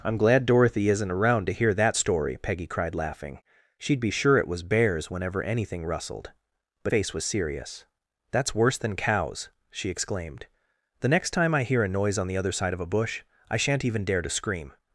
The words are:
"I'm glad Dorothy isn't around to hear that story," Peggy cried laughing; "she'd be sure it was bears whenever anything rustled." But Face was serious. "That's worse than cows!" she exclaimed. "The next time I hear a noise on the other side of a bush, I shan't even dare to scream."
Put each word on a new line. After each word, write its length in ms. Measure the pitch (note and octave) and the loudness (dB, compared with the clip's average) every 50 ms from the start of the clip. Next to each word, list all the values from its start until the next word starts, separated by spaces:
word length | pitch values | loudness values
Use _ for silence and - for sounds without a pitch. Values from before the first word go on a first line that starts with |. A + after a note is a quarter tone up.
| - | -2
"I'm 140 | G2+ A2+ | -4 0
glad 300 | G#2+ G#2+ A2 B2 C3+ B2+ | 4 4 6 6 4 4
Dorothy 420 | B2 B2 B2 B2 A#2 - G#2+ G2+ G#2 | 4 6 6 6 6 4 2 2 2
isn't 220 | G2+ G2+ G#2+ F#2 | 2 2 0 -2
around 340 | F2+ F#2 G#2+ A#2 B2 A2 F#2 | 0 2 2 2 2 2 0
to 80 | F2+ F2+ | -2 -2
hear 220 | - A#2 A2 F#2+ | 2 2 2 4
that 200 | G2+ G#2+ A2+ - | 4 2 2 2
story," 440 | - - - F#2 D#2+ D2 C2+ B1+ | 0 0 2 2 2 0 -2 -4
Peggy 300 | - - - G2 D2 E2+ | -4 -4 -6 -4 -4 -6
cried 280 | - - G2+ F2 E2 E2 | -6 -4 -4 -4 -2 -2
laughing; 460 | E2 D#2+ D2+ D2 - D#2 C#2+ C2 - _ _ _ _ _ _ _ | -4 -4 -4 -6 -10 -12 -12 -12 -14 _ _ _ _ _ _ _
"she'd 220 | _ - - D3 B2+ | _ -2 -2 0 2
be 120 | A#2 G#2 | 2 0
sure 260 | - - - C#3 C#3 | 0 2 4 6 6
it 100 | A#2 - | 6 4
was 160 | - F2 F2 E2+ | 2 -4 -6 -2
bears 480 | F2+ G#2+ A2 A#2 G#2 F2 D#2 D2 - | 0 2 4 4 4 2 -2 -4 -6
whenever 320 | F2+ F2+ F#2 F#2 F#2+ F#2+ - | -6 -4 -4 -2 -2 -2 -2
anything 420 | F#2 A#2 A#2+ G2+ - F#2 F2 E2 | -2 -2 -2 -2 -4 -6 -6 -4
rustled." 460 | E2 E2 D2+ - - - G#1+ - - - _ _ _ _ _ _ _ _ _ _ | -4 -4 -4 -6 -8 -10 -12 -12 -14 -20 _ _ _ _ _ _ _ _ _ _
But 80 | |
Face 260 | G#2 - A2 F#2+ - | 0 2 2 0 0
was 140 | - D#2+ - | -4 -6 -6
serious. 580 | - - G#2 F2+ D2+ C#2+ C2+ A#1+ - - - - _ _ _ _ _ _ _ _ _ | -2 -2 -2 -2 -2 -4 -6 -8 -12 -14 -16 -18 _ _ _ _ _ _ _ _ _
"That's 240 | - A#2+ C3+ - - | -2 -2 -2 0 2
worse 240 | G#2 F#2+ C3+ - - | 4 4 4 4 0
than 180 | - A2+ G2 | -4 -4 -4
cows!" 540 | - - - G#2+ G2+ E2 B1+ G1+ - - - _ _ _ _ | -2 0 0 2 2 0 -2 -6 -10 -12 -14 _ _ _ _
she 220 | - - - F#2+ | -10 -6 -6 -4
exclaimed. 560 | E2+ - - - G#2+ F#2 E2+ D#2+ C#2 - - _ _ _ _ _ _ _ _ _ _ _ | -4 -4 -6 -4 -4 -6 -6 -8 -12 -14 -18 _ _ _ _ _ _ _ _ _ _ _
"The 80 | - B2 | 2 2
next 220 | D3+ F3+ - - | 2 2 0 -2
time 220 | - F#3+ E3+ E3 | 0 0 2 2
I 100 | D#3+ C#3+ | 2 0
hear 200 | B2 - C3 A#2+ | 2 2 2 2
a 60 | G#2+ F#2+ | 2 2
noise 280 | F#2 G2 G2+ G#2 G2 | 0 0 0 0 0
on 100 | G#2 F#2 | 0 -2
the 100 | F#2 F#2 | -2 -2
other 160 | F#2+ F#2 G2 | 0 -2 -2
side 200 | - - G2 F2+ | -2 0 -2 -2
of 80 | F2+ F2 | -2 -4
a 60 | F2+ | -4
bush, 340 | F2 G2+ G#2+ A2+ A2 - - - _ _ _ _ _ | -2 0 0 0 -2 -4 -10 -12 _ _ _ _ _
I 60 | A2 | -4
shan't 280 | A2+ - - C#3 C3+ C#3 | -2 0 0 0 0 0
even 180 | B2+ A2 A2 | -2 -2 -2
dare 200 | G2 F#2+ F#2+ F2+ | 0 0 0 0
to 80 | E2 C#2+ | 0 -2
scream." 420 | - - - A2 G2 E2+ D2+ C2+ - _ _ _ | -6 -4 -4 -4 -6 -6 -8 -14 -18 _ _ _